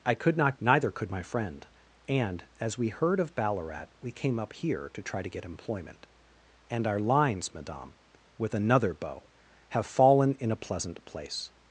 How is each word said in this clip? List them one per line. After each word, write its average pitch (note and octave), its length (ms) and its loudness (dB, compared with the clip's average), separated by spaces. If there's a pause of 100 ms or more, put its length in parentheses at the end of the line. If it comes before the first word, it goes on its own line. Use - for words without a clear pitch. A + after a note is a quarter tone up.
I A#2+ 100 2
could E3 220 2
not C#3+ 220 4
neither B2+ 320 4
could F#2+ 200 -6
my F#2 120 -4
friend, F#2 440 -6 (420)
and A2 360 0 (140)
as A2+ 180 -4
we A#2 120 0
heard F3 300 0
of E3 160 -4
Ballarat F2 520 -4 (140)
we A#2+ 100 -8
came B2 280 -2
up A2 140 -6
here D2+ 400 -4
to - 80 -10
try G2 220 -6
to F#2 60 -6
get F2+ 160 -10
employment, E2+ 640 -10 (640)
and A#2 180 -2
our G#2 120 0
lines, A#2 540 2
Madame,' D2+ 420 -12 (420)
with A2 160 -2
another A2 400 4
bow C#2+ 320 -8 (440)
'have - 180 0
fallen C#3 480 6
in A#2 160 -2
a A2 60 0
pleasant - 480 -8
place. - 460 -12 (200)